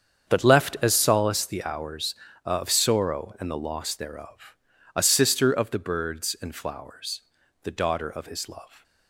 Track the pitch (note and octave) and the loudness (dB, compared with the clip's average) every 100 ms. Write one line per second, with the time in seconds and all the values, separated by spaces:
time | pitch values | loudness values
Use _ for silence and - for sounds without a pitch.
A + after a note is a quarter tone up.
0 | _ _ _ F#2+ B2 C#3 - - A#2 - | _ _ _ 4 8 8 6 0 2 4
1 | - G#2+ G#2 G2+ - F#2+ E2+ D2+ D#2 D#2 | 4 4 4 0 -4 -6 -6 -8 -8 -8
2 | - - - - F#2 F2+ F#2 - - A2 | -8 -10 -20 -14 -4 -4 0 0 2 2
3 | F#2 D2 - - F2+ D2+ D#2 D#2 - - | 0 -4 -8 -10 -6 -4 -4 -6 -6 -8
4 | D2+ D2 D2+ _ - _ _ _ - - | -10 -12 -16 _ -20 _ _ _ -6 0
5 | - - C3 - C3 C3 A2 G2+ F2+ E2+ | 2 4 4 4 2 2 -2 -4 -4 -4
6 | E2 D#2+ - - F2 - D#2 C#2 - - | -4 -6 -6 -6 -10 -8 -8 -8 -14 -14
7 | - - _ _ _ _ E2+ D#2+ E2+ E2 | -12 -12 _ _ _ _ -12 -2 -2 -2
8 | D#2 - - - - - - - _ _ | -4 -10 -10 -12 -12 -14 -18 -20 _ _